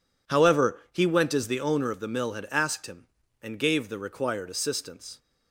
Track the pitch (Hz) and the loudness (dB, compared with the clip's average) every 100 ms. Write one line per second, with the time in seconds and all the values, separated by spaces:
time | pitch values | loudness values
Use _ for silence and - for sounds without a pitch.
0 | _ _ _ 143 165 147 123 - _ - | _ _ _ 6 6 6 2 0 _ 0
1 | 180 170 160 147 113 127 147 151 127 95 | 2 4 2 0 -2 -2 0 0 -2 -4
2 | 107 123 120 107 92 143 151 - - 87 | -4 -4 -4 -4 0 0 0 -4 -10 -18
3 | _ _ _ _ 113 110 147 156 110 104 | _ _ _ _ -12 -2 0 0 -2 -8
4 | 98 - 127 107 90 - 147 139 - 87 | -8 -4 -4 -4 -6 -6 -4 -4 -8 -18
5 | - - _ _ _ | -18 -20 _ _ _